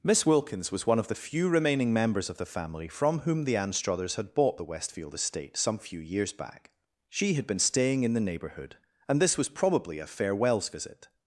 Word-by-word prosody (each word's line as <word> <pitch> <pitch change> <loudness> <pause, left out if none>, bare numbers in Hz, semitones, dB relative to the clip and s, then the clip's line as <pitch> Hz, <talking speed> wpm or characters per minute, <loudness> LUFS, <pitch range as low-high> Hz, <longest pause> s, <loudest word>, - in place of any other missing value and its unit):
Miss 215 +1 +5
Wilkins 150 - +2
was 95 -1 -4
one 115 - +5
of 110 - -1
the 110 - -2
few 160 +10 -2
remaining 145 -8 +3
members 110 -4 +1
of - - -10
the - - -4
family 80 -2 -8
from 150 - 0
whom 160 0 -1
the 130 -4 +1
Anstruthers 95 -3 -1
had - - -7
bought - - +3
the - - -8
Westfield - - -8
estate 70 - -4
some 110 -2 +1
few 100 -5 -12
years 95 +5 -3
back. 100 - -14 0.4
She 200 -2 +1
had 135 -6 -3
been 105 -3 -2
staying 130 +5 +4
in 115 0 +2
the 115 - +1
neighbourhood, 85 -8 -6 0.3
and 140 +1 +3
this 185 -5 +5
was 145 0 0
probably 160 - 0
a 80 - -8
farewells 100 0 0
visit. - - -11
115 Hz, 210 wpm, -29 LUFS, 95-145 Hz, 0.4 s, Miss